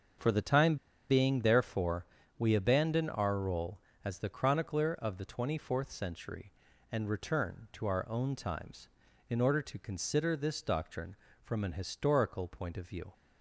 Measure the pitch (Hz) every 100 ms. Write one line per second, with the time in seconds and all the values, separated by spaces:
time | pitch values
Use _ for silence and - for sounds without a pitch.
0 | _ _ 117 104 - 143 165 151 _ _
1 | - 135 135 135 107 120 - - 87 87
2 | - - _ _ 113 107 95 135 160 160
3 | 160 - 101 101 95 87 85 101 _ _
4 | 101 92 101 - 131 151 160 151 156 170
5 | 113 92 - - 123 156 - 127 139 -
6 | 92 85 - 87 95 _ _ _ _ 113
7 | 104 104 - 156 90 92 113 - 107 92
8 | - 113 135 135 - 82 - - - _
9 | _ _ _ 117 127 147 - 110 - 90
10 | - 147 165 160 147 151 - 85 - -
11 | 85 98 _ _ - 110 101 82 92 -
12 | 143 147 107 - 90 - 90 85 87 90
13 | 90 - _ _